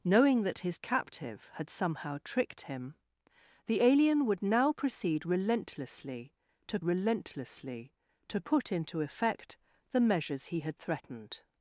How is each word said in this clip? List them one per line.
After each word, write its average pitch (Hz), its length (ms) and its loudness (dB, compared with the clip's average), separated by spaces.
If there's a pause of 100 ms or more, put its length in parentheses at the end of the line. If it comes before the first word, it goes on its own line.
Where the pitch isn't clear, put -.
Knowing 240 380 6
that 190 180 -2
his 175 200 -4
captive - 720 -6
had - 160 -6
somehow 151 540 -4
tricked - 380 -2
him, 131 340 -8 (720)
the - 140 2
alien 294 440 6
would 208 160 0
now 233 320 4
proceed 165 540 -2
relentlessly 160 1040 -2 (320)
to - 200 -4
relentlessly 156 1080 -2 (320)
to 208 140 -4
put - 320 0
into 165 300 -2
effect - 560 -4 (340)
the 254 80 2
measures 175 460 2
he 170 160 -4
had 151 160 -6
threatened. - 640 -8 (180)